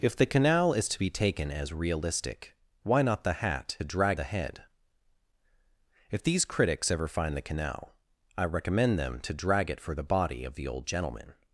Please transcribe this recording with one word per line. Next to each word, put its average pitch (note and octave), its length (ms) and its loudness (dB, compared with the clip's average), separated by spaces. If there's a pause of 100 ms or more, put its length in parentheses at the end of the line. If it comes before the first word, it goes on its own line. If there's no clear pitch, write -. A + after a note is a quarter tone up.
If A#2+ 140 2
the C3+ 100 6
canal D#3+ 480 4
is A2 160 0
to - 80 -4
be F#2 140 0
taken F2+ 400 0
as D2 200 -4
realistic, E2 840 -2 (260)
why B2+ 220 4
not A2+ 200 0
the F2+ 100 0
hat D#2 500 -4
drag F2+ 380 2
the D2 60 -4
head? - 400 -6 (1500)
If G#2 100 -4
these F3 220 2
critics - 480 0
ever D#2+ 160 0
find D#2 300 -2
the C#2+ 40 -4
canal D2+ 520 -6 (420)
I F#2+ 80 0
recommend F2+ 560 2
them B1+ 220 -4
to - 100 -8
drag F#2 380 0
it C#2+ 100 -6
for D#2+ 140 -6
the C#2+ 100 -4
body D#2 400 0
of B1+ 120 -10
the C2+ 120 -6
old B1+ 180 -6
gentleman. C#2+ 480 -4 (200)